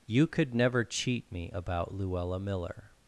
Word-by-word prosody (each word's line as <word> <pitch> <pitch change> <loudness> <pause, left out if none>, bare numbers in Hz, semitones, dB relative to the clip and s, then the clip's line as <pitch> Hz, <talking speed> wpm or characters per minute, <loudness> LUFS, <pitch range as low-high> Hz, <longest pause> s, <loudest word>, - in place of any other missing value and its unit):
You 130 +8 +6
could 160 -5 +1
never 120 0 +5
cheat 120 +2 -1
me 85 -1 -8
about 85 0 -3
Luella 90 -2 -3
Miller. 95 -3 -6
100 Hz, 155 wpm, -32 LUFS, 90-120 Hz, -, You